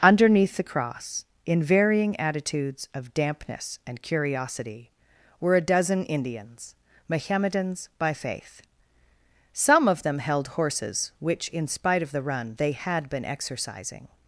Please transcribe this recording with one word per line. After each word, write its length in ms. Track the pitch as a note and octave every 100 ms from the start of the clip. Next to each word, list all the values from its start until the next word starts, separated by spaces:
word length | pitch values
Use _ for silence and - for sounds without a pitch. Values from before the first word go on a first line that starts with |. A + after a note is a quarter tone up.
Underneath 540 | F3+ G3+ A3+ G#3 F#3+ -
the 60 |
cross, 600 | F3+ D3+ A#2+ - - - - _
in 160 | - E3+
varying 580 | D3+ F#3+ G#3 G#3+ G#3 -
attitudes 680 | D#3 D3+ - D3+ C#3 C3+ -
of 200 | C#3+ B2
dampness 680 | D#3 D3 D3+ - - - -
and 160 | - A#2+
curiosity, 880 | - D#3+ C#3+ C3+ B2+ - A#2 G#2+ A#2 _ _ _ _ _
were 160 | F3
a 60 | F#3
dozen 440 | D#3+ F#3 F3+ F#3+
Indians, 720 | - D3+ B2 A2+ G#2 A#2 - _ _ _ -
Mohammedans 800 | E3 - G3 G3 G3 F#3 F3+ - _
by 140 | D#3+
faith. 480 | D3 B2+ G2 - - _ _ _ _ _ _ _ _ _
Some 360 | - - D#4 B3
of 160 | E3+
them 160 | D#3 C#3+
held 300 | C#3 C#3+ C#3
horses 600 | - D#3 - G#2+ G2 - _
which, 300 | D#3 E3+ -
in 180 | E3+ D3+
spite 340 | - F#3 F3+
of 100 | D3+
the 100 | C#3+
run, 360 | C3+ C3+ A2+ A2+
they 140 | D3
had 360 | C3+ F#3 E3+ C#3
been 160 | C#3
exercising. 840 | - C#3 - B2+ - G#2+ F#2+ - C3 _